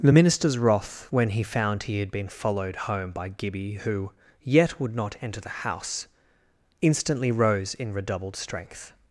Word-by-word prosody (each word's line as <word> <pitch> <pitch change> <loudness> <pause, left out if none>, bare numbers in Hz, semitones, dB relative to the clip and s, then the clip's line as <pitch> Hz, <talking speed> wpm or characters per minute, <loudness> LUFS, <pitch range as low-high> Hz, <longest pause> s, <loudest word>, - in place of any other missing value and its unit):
The 140 - +10
minister's 160 -3 +7
wrath, 110 -4 +2
when 120 -5 +3
he 110 +1 0
found 105 -3 -1
he 105 -2 -3
had 100 -1 -3
been 100 0 -5
followed 95 -2 -3
home 95 -3 -3
by 90 +1 -7
Gibbie 100 +1 -6
who 100 -1 -3 0.3
yet 160 +5 +5
would 125 -5 -3
not 105 -3 -4
enter 110 -2 -7
the - - -12
house, - - -4 0.8
instantly 150 -5 +3
rose 105 -4 +3
in 120 -6 -7
redoubled 95 -1 -5
strength. - - -9
105 Hz, 165 wpm, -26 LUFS, 100-125 Hz, 0.8 s, The